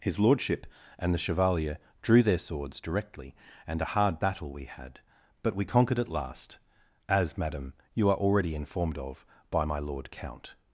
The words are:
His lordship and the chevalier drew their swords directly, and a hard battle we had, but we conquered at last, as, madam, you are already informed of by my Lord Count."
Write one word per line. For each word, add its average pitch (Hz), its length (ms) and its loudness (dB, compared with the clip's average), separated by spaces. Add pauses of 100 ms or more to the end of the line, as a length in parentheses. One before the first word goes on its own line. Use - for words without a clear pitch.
His 87 180 -2
lordship 104 480 2 (320)
and 90 140 0
the 87 40 2
chevalier 82 600 0 (240)
drew 117 220 8
their 95 160 4
swords 71 420 -8
directly, 82 540 -6 (300)
and 82 160 -4
a 78 120 -4
hard 101 260 2
battle 92 320 -2
we 71 140 -10
had, 64 340 -16 (440)
but 104 120 0
we 98 80 0
conquered 123 360 2
at 120 100 -4
last, 69 480 -6 (500)
as, 95 300 2
madam, 73 360 -4 (200)
you 104 160 4
are 98 80 4
already 98 380 2
informed 76 420 -2
of 67 280 -10 (240)
by 78 160 2
my 76 120 -2
Lord 71 320 -6
Count." - 460 -12 (180)